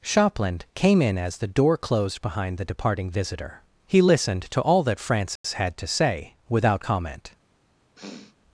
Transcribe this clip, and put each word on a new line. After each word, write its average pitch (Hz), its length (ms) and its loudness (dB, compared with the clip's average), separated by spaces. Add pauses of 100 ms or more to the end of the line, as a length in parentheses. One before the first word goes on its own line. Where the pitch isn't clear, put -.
Shopland 101 680 0
came 196 260 4
in 104 200 2
as 87 180 -6
the 110 100 -6
door 139 300 2
closed 104 460 -2
behind 92 340 -4
the 95 80 -8
departing 95 460 -2
visitor. - 500 -6 (240)
He 190 160 4
listened 147 480 4
to - 120 0
all 180 220 2
that 117 160 -2
Francis - 540 -4
had 92 240 -4
to - 80 -10
say, 110 480 -2 (160)
without 110 360 2
comment. 87 520 -4 (1200)